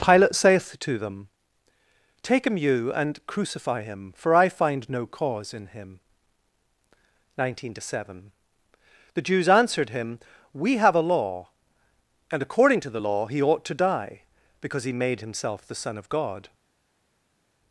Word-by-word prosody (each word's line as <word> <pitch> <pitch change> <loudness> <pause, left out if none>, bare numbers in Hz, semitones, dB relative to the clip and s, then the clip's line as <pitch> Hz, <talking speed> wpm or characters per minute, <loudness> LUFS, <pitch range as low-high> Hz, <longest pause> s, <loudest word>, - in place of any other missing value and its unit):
Pilate 185 +1 +8
saith 190 -3 +5
to 135 -6 -3
them: 100 -2 -10 1.0
Take 255 +2 +2
him 205 - 0
you, 135 -7 +1
and 150 -1 -3
crucify 140 - -4
him: 95 -3 -14
for 165 - +1
I 180 +2 +8
find 145 -8 -2
no 125 -3 -4
cause 115 -7 -5
in 105 -4 -13
him. 95 -3 -18 1.4
Nineteen 125 -2 -5
to - - -13
seven. 100 -1 -9 0.8
The 170 - -2
Jews 185 0 +1
answered 190 - +5
him: 120 -2 -6 0.4
We 220 - +1
have 210 -4 +6
a 165 -1 +3
law; 95 - -1 0.8
and - - -2
according 245 0 +5
to 140 -4 -9
the 115 -4 -7
law 105 +1 -2
he 140 +3 -2
ought 155 +3 +2
to - - -6
die, 185 -1 -1 0.4
because 140 -3 -6
he 130 - -3
made 125 -1 -2
himself 110 -1 -7
the - - -8
Son - - -7
of - - -15
God. - - -5
135 Hz, 150 wpm, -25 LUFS, 110-180 Hz, 1.4 s, Pilate